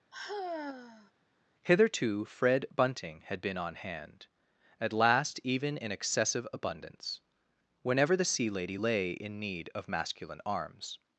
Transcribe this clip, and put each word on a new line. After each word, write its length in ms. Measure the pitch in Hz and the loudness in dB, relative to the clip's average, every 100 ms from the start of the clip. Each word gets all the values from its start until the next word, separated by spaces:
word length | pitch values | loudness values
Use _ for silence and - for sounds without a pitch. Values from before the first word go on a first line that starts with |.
| _ - - 403 359 320 294 262 240 220 202 _ _ _ _ _ | _ -14 -8 -6 -4 -4 -6 -10 -16 -20 -20 _ _ _ _ _
Hitherto 600 | - 175 220 - 120 104 | 4 6 6 4 -2 -2
Fred 420 | 107 - 127 131 - | -6 2 4 4 2
Bunting 500 | - 127 127 82 78 | 2 2 2 -10 -14
had 200 | - 95 | -8 -4
been 160 | 98 92 | -2 -2
on 200 | 85 80 | -4 -6
hand, 500 | 98 82 76 - - _ _ _ _ _ | -8 -8 -12 -18 -20 _ _ _ _ _
at 140 | 110 | -2
last 480 | 107 117 123 147 - | 4 6 6 2 -6
even 360 | 127 127 143 147 | -2 0 -2 -4
in 120 | 113 | -4
excessive 560 | 98 - - 110 123 120 | -4 -2 2 2 0 -6
abundance, 680 | 120 95 82 78 - - - _ _ _ _ _ _ | -6 -4 -6 -12 -14 -14 -14 _ _ _ _ _ _
whenever 340 | 123 131 151 | 0 2 4
the 100 | 185 | 4
Sea 260 | 175 - 113 | 2 0 0
Lady 260 | 98 90 | 0 -4
lay 360 | 98 113 110 90 | -2 0 2 0
in 280 | - 104 104 | -4 -8 -6
need 320 | 104 90 80 | -6 -6 -6
of 140 | 107 98 | -10 -4
masculine 540 | 87 80 - 80 78 | -4 -4 -8 -10 -8
arms. 540 | 104 98 78 - - - _ | -4 -4 -4 -10 -14 -14 _